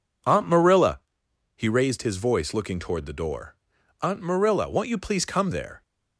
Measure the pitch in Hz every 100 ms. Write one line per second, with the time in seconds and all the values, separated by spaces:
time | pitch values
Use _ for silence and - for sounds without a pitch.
0 | _ _ - 190 - 170 175 185 120 69
1 | _ _ _ _ _ _ 110 120 135 123
2 | 120 92 120 107 80 110 - 90 - 85
3 | 73 76 80 65 50 _ _ _ _ _
4 | 165 196 170 185 208 185 73 156 240 220
5 | - 196 - 180 196 80 60 - _ _
6 | _